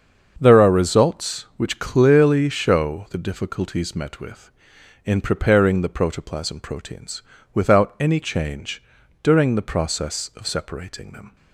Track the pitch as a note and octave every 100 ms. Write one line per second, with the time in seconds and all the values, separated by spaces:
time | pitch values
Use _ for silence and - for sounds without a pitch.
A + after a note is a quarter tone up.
0 | _ _ _ - B2 A2+ G#2 F#2 F2+ A2
1 | C#3+ - - - - - A2+ - - B2
2 | C3 D3 D3 C#3+ C#3+ - - E2+ D#2 D#2
3 | G2+ F2+ F#2 F#2 F#2 - F#2 E2+ E2+ E2
4 | C#2+ - - - _ _ _ _ _ _
5 | - G2 - - - G#2 G2 F#2+ F2 -
6 | F2 - - D#2 D#2+ D#2+ - D2 - -
7 | - - _ _ _ - F#2+ G2+ G2+ _
8 | D3+ D#3+ - - D2+ C#2+ - - _ _
9 | _ _ - D#3+ C#3 A2 - F#2+ D#2+ -
10 | D2 - - - - - - C#2+ F#2 -
11 | G2+ - - _ _